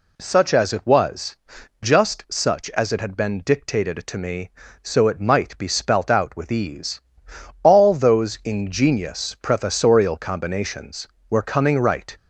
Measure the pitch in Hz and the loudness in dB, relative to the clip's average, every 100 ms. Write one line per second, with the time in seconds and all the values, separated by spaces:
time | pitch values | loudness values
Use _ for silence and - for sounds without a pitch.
0 | _ _ - 180 180 131 101 110 117 135 | _ _ 0 2 4 2 0 -4 2 2
1 | 82 - - - _ - - _ 107 160 | 2 -6 -14 -16 _ -20 -20 _ 2 2
2 | 214 - - - 123 82 - - 110 107 | 2 -6 -10 -4 -4 -4 -6 -4 -2 -4
3 | 107 95 104 101 107 139 - 113 90 80 | -6 -4 -4 -4 -2 -2 -2 -4 -4 -6
4 | - 101 90 90 95 _ - - - 135 | -10 -8 -8 -8 -12 _ -20 -20 -2 2
5 | 110 95 101 131 82 - 95 - - 104 | 2 2 2 2 0 -10 -6 -6 0 0
6 | 87 113 87 - 85 117 90 71 - - | 2 0 0 -8 -6 -4 -6 -8 -12 -14
7 | _ _ - - - - 160 202 202 165 | _ _ -20 -20 -20 2 6 6 6 4
8 | 127 113 110 - 113 104 98 92 139 123 | 4 4 0 -6 -6 -4 -4 0 2 2
9 | 82 - - - - 117 98 - 120 113 | -4 -8 -12 -10 -2 -2 -2 0 4 4
10 | 95 80 - 92 85 92 101 - - - | 4 -2 -8 -6 -6 -6 -6 -10 -16 -18
11 | - _ _ 110 - 147 143 143 120 73 | -20 _ _ -2 0 0 2 2 0 -2
12 | - - | -8 -20